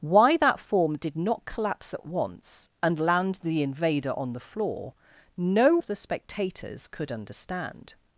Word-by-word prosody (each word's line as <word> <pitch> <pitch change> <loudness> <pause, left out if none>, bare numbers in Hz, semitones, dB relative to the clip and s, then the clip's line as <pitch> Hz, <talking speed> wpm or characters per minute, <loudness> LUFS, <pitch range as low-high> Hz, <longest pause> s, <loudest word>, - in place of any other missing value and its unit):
Why 210 - +8
that 280 -6 +5
form 165 -7 +1
did 160 -1 -5
not 205 +8 -1
collapse 215 -3 -4
at - - -9
once, 150 - -3
and 165 -1 +2
land 180 +3 +2
the 160 -2 0
invader 145 -1 -1
on 125 -3 -4
the 125 - -8
floor, 205 - -6 0.4
no 220 - +6
of 340 - -1
the 205 - -4
spectators 195 -1 -6
could 150 -6 -7
understand! 115 - -6
175 Hz, 155 wpm, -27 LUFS, 150-205 Hz, 0.4 s, Why